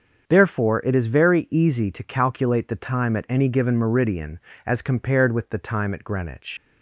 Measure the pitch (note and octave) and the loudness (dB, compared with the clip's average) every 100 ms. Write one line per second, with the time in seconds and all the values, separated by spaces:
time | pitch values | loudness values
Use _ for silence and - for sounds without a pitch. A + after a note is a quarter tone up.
0 | _ _ _ F3+ G3 - A2+ A2 - B2+ | _ _ _ 4 4 2 0 2 2 0
1 | A2+ C#3 E3+ F3 - D#3 E3 A#2+ G#2 - | 2 2 4 2 0 0 2 0 -4 -4
2 | - C3+ B2+ - B2 A#2+ - G#2+ - B2+ | -8 -2 -2 0 0 0 -2 -8 -4 -2
3 | A#2+ A2 - C3 C3+ B2+ B2 A#2 A2+ B2 | 0 -2 -2 0 0 0 0 0 2 0
4 | A#2 F2 D2+ D#2+ - - - B2 - B2 | 0 -2 -8 -12 -18 -14 -6 -4 -2 -4
5 | B2 C3+ B2+ A#2 - G#2+ - G#2+ G2+ G2 | 0 2 2 0 -4 -10 -6 -4 -4 -6
6 | - G2+ E2+ C2 - - _ _ | -6 -6 -6 -12 -16 -16 _ _